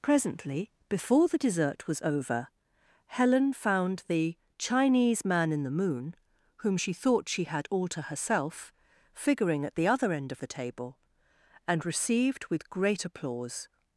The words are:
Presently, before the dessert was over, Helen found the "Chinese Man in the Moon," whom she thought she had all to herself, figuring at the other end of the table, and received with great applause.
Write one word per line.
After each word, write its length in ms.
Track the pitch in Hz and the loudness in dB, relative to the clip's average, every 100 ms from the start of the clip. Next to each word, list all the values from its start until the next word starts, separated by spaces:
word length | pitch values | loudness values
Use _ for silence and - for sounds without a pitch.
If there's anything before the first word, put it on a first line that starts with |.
Presently, 680 | - 294 196 - - 139 202 _ _ | 4 2 2 -6 -6 -6 -6 _ _
before 380 | 196 - 269 339 | -4 2 4 4
the 100 | 311 | 2
dessert 500 | 262 170 147 - - | 0 2 0 0 -6
was 140 | 156 | -2
over, 460 | 165 147 127 120 - _ _ _ _ _ | 0 -2 0 -4 -4 _ _ _ _ _
Helen 480 | _ - 254 254 277 | _ 2 4 4 2
found 500 | 262 220 190 180 190 - | 0 0 2 0 -4 -2
the 300 | 165 160 165 _ - | 0 0 -4 _ -10
"Chinese 680 | - 254 269 254 240 226 | -2 2 4 4 4 2
Man 280 | 190 175 160 | 0 2 2
in 120 | 151 | 0
the 80 | 135 | -2
Moon," 440 | 151 196 127 139 - _ _ _ _ | 0 0 -2 -6 -12 _ _ _ _
whom 200 | 214 185 | -2 0
she 180 | - | -2
thought 340 | 170 262 226 - | -2 2 2 0
she 160 | - | -6
had 240 | 160 156 - | -2 -4 -2
all 180 | 196 180 | -2 -2
to 140 | - | -6
herself, 680 | 139 147 - 208 143 - - _ _ _ _ | -8 -8 -2 0 0 -8 -18 _ _ _ _
figuring 520 | - - 285 185 147 143 | -4 0 2 2 2 -2
at 100 | - | 0
the 120 | 170 | 2
other 240 | 254 226 | 2 0
end 200 | 156 135 | -2 -4
of 100 | 135 | -8
the 80 | 131 | -10
table, 520 | - 123 - 123 - _ _ _ _ _ - - | -6 -8 -6 -12 -12 _ _ _ _ _ -10 -2
and 180 | 170 170 | 0 0
received 600 | - - 233 254 - - | -4 0 2 2 -2 -4
with 220 | 160 - | -4 -4
great 360 | 180 196 208 175 | 0 0 0 -6
applause. 600 | - 139 120 120 - - _ _ | -8 -8 -6 -8 -10 -14 _ _